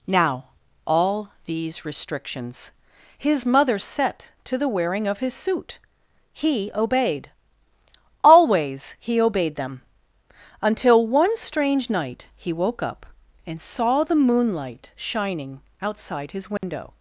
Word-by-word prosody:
Now 165 -8 +2 0.4
all 195 +6 +1 0.2
these 165 0 -6
restrictions 140 -4 -6 0.5
his 290 -3 0
mother 255 -2 +4
set 265 +6 -2
to 255 - -2
the 285 +2 -1
wearing 195 -2 -1
of 200 0 -2
his 260 0 -2
suit 370 +6 -4 0.5
he 260 -10 -1
obeyed, 240 +4 0 0.9
always 190 - +7
he 230 0 -1
obeyed 190 -9 +1
them, 130 -2 -7 0.8
until 230 +2 +5
one 305 - +3
strange 280 - 0
night 160 - -4
he 170 - -5
woke 185 +8 -2
up - - -7 0.4
and 165 -1 -9
saw 250 - +1
the 335 - 0
moonlight 230 - +1
shining 165 - -4 0.2
outside 195 -8 -7
his 195 0 -9
window. 185 -7 -7
205 Hz, 120 wpm, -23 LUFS, 160-255 Hz, 0.9 s, always